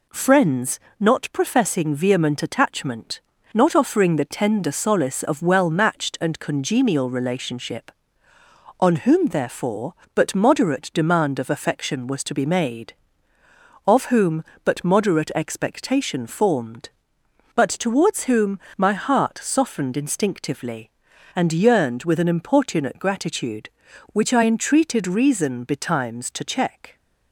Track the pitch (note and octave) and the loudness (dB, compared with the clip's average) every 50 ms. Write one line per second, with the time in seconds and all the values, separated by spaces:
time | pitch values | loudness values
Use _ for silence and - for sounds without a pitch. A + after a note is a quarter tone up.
0 | _ _ - - - - C4+ D4 B3 E3 C3 B2 B2 - - - _ - _ _ | _ _ -12 -4 2 4 6 6 6 4 2 0 -2 -6 -8 -10 _ -20 _ _
1 | G3+ G#3+ C4 - - - - - F4+ - - C4 G3 - - F#3+ D3+ D#3 D3 C#3+ | 2 2 2 2 -2 -8 -2 -2 -2 2 2 0 0 0 -2 -2 -2 -2 -2 0
2 | E3+ G3 G3 F3 D#3+ D3+ D3 - E3+ D3+ - - C#4 - - - - C#3+ A#2+ A2 | 2 2 4 4 4 2 0 -2 -4 -6 0 0 0 0 0 -8 -8 -6 -8 -8
3 | - _ - - _ _ _ _ _ _ - G#3+ B3+ E4 - E4 B3 - - G#3+ | -12 _ -16 -16 _ _ _ _ _ _ 2 2 2 4 4 2 0 2 2 2
4 | G3 F3 E3 D3 C#3+ _ - - G#3 G#3 A3 G#3 E3+ C#3+ C#3+ - - G#3+ G#3+ F#3 | 2 4 4 2 0 _ -2 -2 0 0 0 0 -2 -4 -4 -2 0 0 2 2
5 | C#3 C3 - - - - D#3+ - E3+ F3 F#3 F#3+ F#3 E3 D#3 F#3 A3 G#3 - _ | 0 -2 -4 -6 -6 -6 -6 -2 0 2 2 4 2 2 0 0 0 0 -2 _
6 | - - - - F3 E3 D#3 - - - D3 C#3 C3+ - G#3 A#3+ C4+ A#3 E3 C#3+ | -10 -10 -6 -4 -4 -4 -4 -6 -6 -4 -4 -4 -2 0 0 2 2 2 2 0
7 | C3 B2+ B2+ B2+ B2+ B2+ B2 B2+ - - B2 A#2+ - - A#2+ A2+ _ - _ _ | -2 -2 -2 -2 -2 -2 -4 -6 -8 -10 -10 -10 -10 -10 -12 -12 _ -18 _ _
8 | _ _ _ _ _ _ _ _ _ _ _ _ _ - - _ - F3+ E3+ D3+ | _ _ _ _ _ _ _ _ _ _ _ _ _ -20 -4 _ 2 2 2 2
9 | - A#3 D4+ F#4+ F4+ A3+ - D#3 B2 A#2+ - - - B2 G#2+ G#2 A#2 E3+ - _ | 4 4 4 4 4 0 0 -2 -4 -4 -6 -6 -6 -6 -4 -6 -8 -10 -12 _
10 | _ _ _ G#3+ - - - F#3+ G3+ C4 D#4 D#4 A#3+ E3 C3+ - - - _ D#3+ | _ _ _ 0 0 2 2 2 4 4 4 4 2 2 0 -2 -6 -6 _ 0
11 | D#3 D#3+ F3 E3+ D#3 C#3+ C3+ C3 B2+ - D3 - - E3+ - - - - D#3 C3 | 2 2 2 2 2 0 -2 -4 -4 -4 -4 -2 -2 -4 -4 -4 -6 -8 -6 -6
12 | B2 B2 C#3 C3+ - - D3 C#3+ C3+ D3 F3 F#3 E3 B2 A#2 A2+ A2+ - _ _ | -6 -8 -8 -8 -8 -6 -4 -2 -2 0 0 0 0 -2 -6 -10 -16 -18 _ _
13 | _ _ _ _ _ _ _ _ _ _ _ _ _ _ _ - _ - G#3+ B3+ | _ _ _ _ _ _ _ _ _ _ _ _ _ _ _ -6 _ 2 2 2
14 | - - B3 A3+ G3+ E3+ D#3+ D#3+ - - - _ _ G3 - - - F3 F#3 G#3+ | 4 2 2 4 4 4 0 -2 -6 -10 -20 _ _ -2 -2 0 0 2 2 4
15 | G#3 G#3+ E3 D#3 D#3 - - D#3+ D3+ - - - - - - - - - C4 C#4 | 4 4 2 0 0 -2 -4 -4 -4 -4 -6 -6 -6 -6 -6 -10 -4 -2 -2 -2
16 | - - - C3+ A#2 A2+ - - G#3+ G3+ D#3 B2+ A#2 A2+ A2+ A#2 - - _ _ | -2 -2 -6 -8 -8 -10 -2 0 2 2 2 0 -4 -8 -14 -18 -20 -20 _ _
17 | _ _ _ _ _ _ _ _ _ _ _ - A3 F#3 - - - A#3+ A3 C#4 | _ _ _ _ _ _ _ _ _ _ _ 2 2 2 0 -6 -4 0 2 4
18 | E4+ G#4+ - - - - B3 A3+ G#3+ G3 G3 F#3 - - - - F#3+ F#3+ G#3 F#3 | 2 2 2 0 -2 0 2 2 2 0 -2 -8 -12 -16 -4 0 0 0 0 -2
19 | - - C#4 A3+ D3+ - _ - - - - C4+ C4 - - - C#3+ B2+ B2 C#3+ | -2 0 0 0 0 -2 _ -10 -10 -4 -2 -2 -2 -2 -4 -6 -6 -4 -4 -6
20 | C#3+ D3 - - A3 G3 - - - - C3+ - - A#2 A2+ A2 A2 _ _ _ | -6 -6 -4 -4 -2 -4 -4 -6 -8 -8 -8 -8 -8 -10 -10 -10 -14 _ _ _
21 | _ _ _ _ - - _ F3+ F3 E3 D#3+ D#3+ G3 A#3+ B3 G#3+ D#3+ B2 A#2+ B2 | _ _ _ _ -20 -8 _ 0 0 0 2 4 4 4 6 4 2 0 -2 -4
22 | - E3+ E3 D#3+ E3+ F3 E3+ E3 - - C#4 C#4+ B3+ - - E3 C#3 B2 - - | -2 0 0 2 2 0 0 -2 0 2 2 2 2 2 -2 -2 -2 -2 -8 -4
23 | - F#3+ G3 F#3 - E3+ - - - A#2+ G#2+ G#2+ - - _ _ _ _ - - | -4 -4 -4 -4 -6 -8 -6 -6 -6 -6 -8 -8 -12 -16 _ _ _ _ -20 -20
24 | - - _ G3+ A#3 - B3+ A#3+ A3+ A3+ A3+ A3 - - C#4+ D#4 E4 - - A3+ | -20 -6 _ -2 0 2 2 4 4 4 2 0 0 2 2 2 2 2 -2 -2
25 | F3+ F3+ F3+ A3 C4 D4 C4 G3 D#3 C3+ B2+ A#2+ B2 - D3 - - - E3+ C#3+ | -2 0 0 2 2 2 2 2 -2 -4 -4 -6 -4 -4 -4 -4 -2 -2 -2 -2
26 | B2+ A#2 A2+ A#2+ A#2+ - _ - C#3+ - - C4 A#3 - _ _ - - _ _ | -2 -4 -8 -10 -12 -10 _ -8 -8 -6 -2 -2 -2 -2 _ _ -20 -20 _ _
27 | _ _ _ _ _ _ | _ _ _ _ _ _